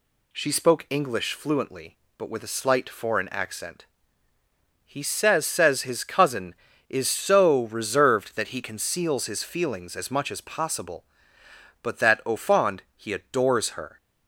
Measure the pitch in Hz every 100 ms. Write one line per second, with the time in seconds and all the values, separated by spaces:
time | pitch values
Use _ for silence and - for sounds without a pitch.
0 | _ _ _ - 151 - 165 160 - 143
1 | 139 113 - - 143 147 104 90 80 _
2 | _ _ 113 110 - - 135 131 - -
3 | 113 107 92 101 92 - 87 82 _ _
4 | _ _ _ _ _ _ _ _ _ 139
5 | 143 - 214 180 - - 160 131 127 120
6 | - - 175 113 90 - _ _ _ 135
7 | 123 - - 196 180 139 113 113 107 131
8 | 143 110 - - 107 127 - 107 - 180
9 | 170 131 - 101 - 170 165 98 87 95
10 | 90 135 139 101 - - 160 - 90 82
11 | _ _ _ _ - - - _ 120 -
12 | 113 110 - 110 - 202 110 95 _ _
13 | - 92 _ 131 131 120 - - 78 -
14 | _ _